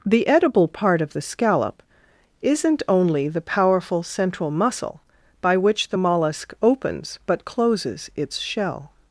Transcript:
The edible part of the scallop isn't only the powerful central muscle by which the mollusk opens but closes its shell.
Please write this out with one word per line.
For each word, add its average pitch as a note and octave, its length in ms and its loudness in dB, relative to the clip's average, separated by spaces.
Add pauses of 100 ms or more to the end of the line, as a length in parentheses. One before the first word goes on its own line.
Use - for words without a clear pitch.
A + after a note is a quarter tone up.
The A3+ 220 4
edible C4+ 400 4
part F3+ 340 0
of D3+ 120 -4
the D3 80 -4
scallop D#3 640 -2 (580)
isn't D4+ 460 0
only E3 420 2
the D#3+ 120 -4
powerful F#3 600 0
central F3+ 480 -4
muscle F#3 520 -4 (400)
by F#3 160 2
which G#3 320 0
the G3+ 80 -2
mollusk F3 640 0
opens - 640 0
but F3 200 -2
closes A3+ 680 -2
its D3 240 -6
shell. D#3 540 -6 (180)